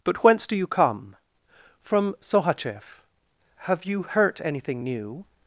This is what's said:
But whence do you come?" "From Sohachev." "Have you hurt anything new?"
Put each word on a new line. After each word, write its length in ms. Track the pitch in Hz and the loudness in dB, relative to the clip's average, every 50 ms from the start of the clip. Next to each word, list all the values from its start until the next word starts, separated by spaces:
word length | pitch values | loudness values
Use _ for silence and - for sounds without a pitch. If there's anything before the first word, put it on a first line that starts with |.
| _ | _
But 200 | - - - - | -2 -2 6 6
whence 240 | 233 226 214 - | 6 6 6 0
do 80 | - 220 | -4 -2
you 120 | 196 185 | -2 -2
come?" 480 | - - 185 165 131 107 - 120 101 95 _ _ _ _ _ _ _ _ - - - _ _ | -2 2 4 4 4 2 -4 -12 -16 -20 _ _ _ _ _ _ _ _ -20 -20 -20 _ _
"From 340 | _ - 214 202 202 202 - _ | _ 0 0 0 0 0 -6 _
Sohachev." 640 | - - - 202 151 175 139 - - 123 104 104 - - - - _ _ _ _ _ _ _ _ _ _ _ _ | -6 0 0 2 2 2 -2 -2 -6 -8 -8 -10 -16 -20 -20 -20 _ _ _ _ _ _ _ _ _ _ _ _
"Have 220 | - - 185 170 - | -4 -4 -4 -2 -2
you 180 | 190 202 202 | -6 -4 -4
hurt 380 | 175 - - 214 208 185 - - - | -4 -2 2 2 2 2 0 -4 -6
anything 400 | 160 147 139 - - 131 123 120 | -4 -6 -4 -6 -6 -6 -6 -4
new?" 420 | 127 123 113 104 104 117 165 202 _ _ _ _ | -6 -6 -6 -6 -10 -12 -14 -16 _ _ _ _